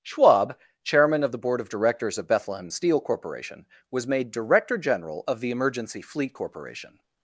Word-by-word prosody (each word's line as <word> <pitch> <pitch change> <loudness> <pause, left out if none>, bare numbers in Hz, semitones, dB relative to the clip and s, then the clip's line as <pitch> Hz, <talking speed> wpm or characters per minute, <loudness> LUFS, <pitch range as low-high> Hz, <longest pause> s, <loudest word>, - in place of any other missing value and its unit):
Schwab, - - +5 0.3
chairman 150 0 +4
of 135 -3 0
the 125 - -6
Board 125 +1 -2
of - - -9
Directors 115 +2 0
of - - -8
Bethlehem 95 -4 -2
Steel 160 - +1
Corporation, - - -7 0.2
was 130 -1 -4
made 130 -4 -2
Director 115 -1 +2
General 80 -2 -3
of 115 - -2
the 125 0 -3
Emergency 125 -2 -3
Fleet 140 -3 -6
Corporation. - - -11
125 Hz, 165 wpm, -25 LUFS, 115-135 Hz, 0.3 s, Schwab